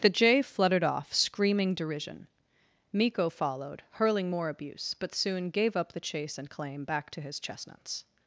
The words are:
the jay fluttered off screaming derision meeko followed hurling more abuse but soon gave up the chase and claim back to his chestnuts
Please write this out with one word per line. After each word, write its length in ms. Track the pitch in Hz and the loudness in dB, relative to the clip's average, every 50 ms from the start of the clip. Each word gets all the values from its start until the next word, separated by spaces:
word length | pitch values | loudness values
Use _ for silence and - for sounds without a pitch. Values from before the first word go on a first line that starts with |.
the 80 | - 202 | 6 4
jay 320 | 180 - 233 226 240 277 | 6 6 6 6 6 6
fluttered 420 | 262 - - - 190 180 185 180 170 | 4 0 2 2 4 4 4 4 4
off 300 | 147 135 139 143 - - | 2 0 -2 -4 -4 -2
screaming 640 | - - - - - 202 202 202 202 196 185 185 | 0 0 0 0 2 2 2 4 2 2 0 0
derision 500 | 170 165 156 151 - - - - - - _ _ _ _ _ _ _ _ _ _ _ _ _ | 0 -2 -4 -4 -6 -6 -10 -12 -14 -16 _ _ _ _ _ _ _ _ _ _ _ _ _
meeko 400 | - 202 226 240 - - 175 165 | 2 2 2 2 2 0 0 0
followed 520 | - - 160 143 131 135 139 143 - - - _ | 0 -2 -2 -2 -2 -4 -8 -10 -12 -14 -16 _
hurling 400 | - - 220 220 214 202 185 180 | -2 2 2 4 4 2 0 0
more 180 | 175 175 170 | -2 -2 -2
abuse 480 | 156 147 - 143 143 - - - - - | -4 -4 -6 -10 -12 -10 -10 -8 -8 -6
but 160 | _ 190 180 - | _ -6 -6 -4
soon 360 | - - 196 190 185 180 180 | -2 -2 0 0 -2 -4 -2
gave 260 | - 196 214 226 202 | 0 2 0 2 2
up 160 | 185 165 _ | -2 -4 _
the 80 | - 170 | -8 -8
chase 380 | - - - 151 147 151 - | -8 -6 -6 -6 -6 -6 -8
and 120 | - 139 | -10 -12
claim 360 | 143 - - 151 139 139 143 143 | -12 -8 -8 -8 -6 -6 -8 -6
back 260 | 143 156 147 143 - | -4 -4 -4 -4 -8
to 100 | - 170 | -12 -10
his 180 | 143 139 147 - | -10 -10 -10 -10
chestnuts 640 | - - - - - - - _ _ - - - - _ _ _ _ | -10 -10 -10 -12 -14 -16 -16 _ _ -12 -12 -12 -12 _ _ _ _